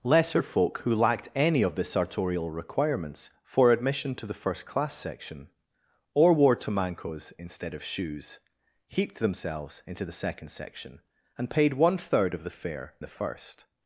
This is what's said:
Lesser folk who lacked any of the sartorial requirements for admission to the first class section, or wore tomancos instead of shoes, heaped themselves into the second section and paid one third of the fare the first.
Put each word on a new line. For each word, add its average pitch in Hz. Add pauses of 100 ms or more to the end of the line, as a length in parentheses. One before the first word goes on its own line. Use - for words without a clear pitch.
Lesser 160
folk -
who 120
lacked 110
any 151
of 90
the 90
sartorial 90
requirements 82 (140)
for 123
admission 127
to -
the 101
first -
class 147
section, - (640)
or 170
wore 143
tomancos 90
instead 85
of 76
shoes, 76 (480)
heaped -
themselves 78
into 90
the 85
second 82
section - (360)
and 123
paid 151
one 170
third 98
of 80
the 85
fare 73
the 73
first. - (200)